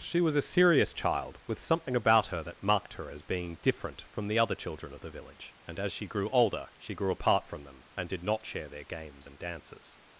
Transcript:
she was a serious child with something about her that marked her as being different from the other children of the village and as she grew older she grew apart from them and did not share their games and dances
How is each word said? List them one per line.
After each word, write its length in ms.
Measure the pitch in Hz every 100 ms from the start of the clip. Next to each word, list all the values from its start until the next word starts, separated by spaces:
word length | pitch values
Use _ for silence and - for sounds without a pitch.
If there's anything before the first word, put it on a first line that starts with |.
she 180 | - 170
was 160 | 165
a 60 | 147
serious 540 | - - 180 151 104
child 420 | - 92 73 67 -
with 160 | - 113
something 340 | - 165 -
about 320 | 123 107 110 -
her 140 | 87
that 200 | 80 -
marked 320 | 98 104 -
her 160 | - 76
as 100 | 73
being 380 | - 92 87 82
different 400 | 135 - 80 71
from 260 | - - 104
the 120 | 113
other 160 | 113
children 380 | 95 90 78 73
of 80 | 67
the 100 | 82
village 460 | 76 67 69 - - -
and 100 | 85
as 140 | 101
she 160 | - 101
grew 220 | 104 101
older 400 | 127 110 78 67 -
she 160 | -
grew 180 | 95 98
apart 360 | 90 117 98 -
from 160 | 80
them 200 | 69 65 - -
and 100 | 85
did 160 | 92
not 240 | 92 110 -
share 220 | 90 76
their 160 | 73
games 420 | 73 82 78 69
and 140 | 71 73
dances 600 | 87 82 - - - - -